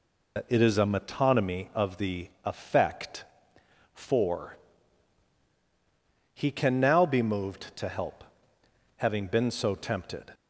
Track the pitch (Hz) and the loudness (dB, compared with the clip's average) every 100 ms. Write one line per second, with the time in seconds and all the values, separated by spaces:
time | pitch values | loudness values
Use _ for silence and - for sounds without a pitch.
0 | _ _ _ 107 - 120 113 104 104 98 | _ _ _ -12 -2 4 4 4 2 0
1 | - - 135 123 95 90 95 110 101 92 | -4 0 2 4 2 -4 -6 -2 -4 -2
2 | 98 90 85 _ 104 - - 143 87 - | -4 -4 -10 _ -8 -8 0 2 2 -2
3 | - - - _ _ _ _ _ _ - | -14 -16 -20 _ _ _ _ _ _ -20
4 | - 131 92 85 71 - _ _ _ _ | -2 0 2 -2 -8 -20 _ _ _ _
5 | _ _ _ _ _ _ _ _ _ _ | _ _ _ _ _ _ _ _ _ _
6 | _ _ _ - 143 - 139 127 135 165 | _ _ _ -4 -4 0 0 4 4 4
7 | 175 131 113 104 98 95 - - 95 - | 4 2 0 -2 -4 -8 -16 -10 -8 -6
8 | 85 - - _ _ _ _ _ _ _ | -8 -10 -20 _ _ _ _ _ _ _
9 | 117 104 98 113 120 - 107 95 - 101 | -2 -2 -2 0 0 -2 -4 -4 -4 -6
10 | - 69 - - | -6 -14 -14 -20